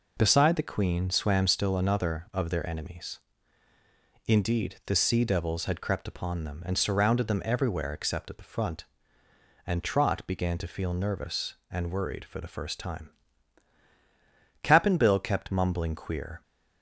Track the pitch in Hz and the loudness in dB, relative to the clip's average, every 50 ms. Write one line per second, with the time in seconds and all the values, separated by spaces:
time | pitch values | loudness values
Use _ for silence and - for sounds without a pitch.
0 | _ _ _ - 110 - - 143 147 160 170 - - - - - 101 90 87 87 | _ _ _ 2 2 4 6 6 6 6 4 2 -2 -2 -2 0 2 2 2 0
1 | 90 90 - - - 107 98 95 95 92 - - 101 98 95 92 92 98 101 101 | 0 0 -2 0 2 2 4 4 4 2 2 2 0 0 2 2 2 2 2 2
2 | 92 85 82 78 80 - - 95 87 85 87 85 - 80 82 80 76 80 82 85 | 0 0 -2 -4 -8 -6 -4 -4 -2 0 -2 -2 -2 -2 -4 -6 -6 -8 -12 -12
3 | - - - - _ _ _ _ _ _ _ _ _ _ _ _ _ _ _ _ | -12 -12 -14 -14 _ _ _ _ _ _ _ _ _ _ _ _ _ _ _ _
4 | _ _ _ - _ - 110 107 95 110 120 113 101 92 - - _ - 101 - | _ _ _ -10 _ 2 4 4 4 2 0 0 -2 -4 -8 -12 _ -2 0 0
5 | - - 120 117 120 110 98 87 80 82 80 82 - - 90 - - - 98 - | 0 2 2 0 2 2 2 0 2 -2 -4 -2 -2 -4 -4 -4 -2 -4 -4 -4
6 | - - - - 90 87 87 85 80 76 73 76 85 90 92 - - - 98 101 | -4 -12 -8 -6 -4 -4 -2 -4 -4 -6 -8 -8 -4 -4 -2 -2 0 0 2 2
7 | 104 110 120 120 117 107 104 95 - 110 120 123 135 120 90 82 71 71 76 - | 4 4 4 2 2 0 0 -2 0 -2 0 0 0 0 0 -2 -4 -4 -6 -6
8 | - - - 80 - - - - - - - - 110 90 80 - - _ _ _ | -6 -4 -4 -4 -6 -8 -14 -14 -14 -10 -4 -2 -2 -2 -4 -6 -12 _ _ _
9 | _ _ _ _ _ _ _ _ _ _ _ _ _ - 90 85 - - - 139 | _ _ _ _ _ _ _ _ _ _ _ _ _ -2 -2 -2 -2 0 0 2
10 | 147 107 82 - - - 92 - 90 87 85 82 - 90 - - 95 90 87 90 | 2 2 0 -2 -4 -8 -4 -2 -2 -2 -2 -2 -6 -8 -6 -4 -4 -2 -2 -2
11 | 95 104 101 - - 80 - - - - - _ _ _ 90 90 87 85 90 98 | -2 -2 -2 -4 -6 -8 -6 -6 -8 -8 -10 _ _ _ -6 -4 -4 -2 -2 -4
12 | 95 73 - - - - - 80 78 - - - 80 85 - - - 92 82 82 | -4 -4 -6 -8 -12 -10 -10 -10 -10 -8 -8 -8 -8 -8 -8 -8 -6 -8 -8 -8
13 | 80 - _ _ _ _ _ _ _ _ _ _ _ _ _ _ _ _ _ _ | -10 -16 _ _ _ _ _ _ _ _ _ _ _ _ _ _ _ _ _ _
14 | _ _ _ _ _ _ _ _ _ _ _ _ - - 147 170 - 208 190 151 | _ _ _ _ _ _ _ _ _ _ _ _ 4 6 6 8 8 4 4 6
15 | 127 107 98 98 - - 104 - - - 98 92 92 92 87 87 82 82 80 - | 6 6 6 4 2 0 -2 -2 -2 -2 0 2 2 2 2 0 -2 -2 -4 -6
16 | - - 85 73 73 78 82 - _ _ _ _ _ _ _ _ | -6 -6 -6 -6 -6 -8 -12 -14 _ _ _ _ _ _ _ _